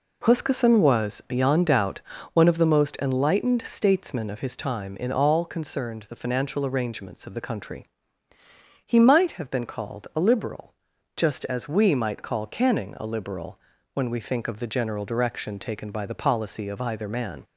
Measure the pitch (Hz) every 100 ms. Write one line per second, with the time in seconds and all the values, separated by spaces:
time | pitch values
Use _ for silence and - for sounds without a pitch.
0 | _ _ - 240 - 254 233 226 156 117
1 | 104 - - 123 131 156 165 127 98 -
2 | - - - - 170 165 160 151 147 -
3 | 135 131 143 190 254 247 - - 202 190
4 | - 120 107 104 131 - 143 117 98 98
5 | 127 - 147 160 170 170 151 143 120 110
6 | - 113 123 127 139 143 139 131 123 110
7 | 95 - - 101 - 110 - 71 - _
8 | _ _ _ _ _ - _ _ _ 233
9 | 233 302 370 - 139 127 120 - 104 -
10 | - - 190 240 123 - - _ _ _
11 | _ - 160 - - 127 - 165 220 135
12 | 110 - - 117 107 - 254 170 95 -
13 | 110 110 101 92 85 - _ _ _ -
14 | 123 117 - 123 113 107 117 127 113 104
15 | 101 117 120 - - 101 - 107 107 107
16 | 101 117 143 117 107 - 101 101 123 110
17 | 104 117 110 73 -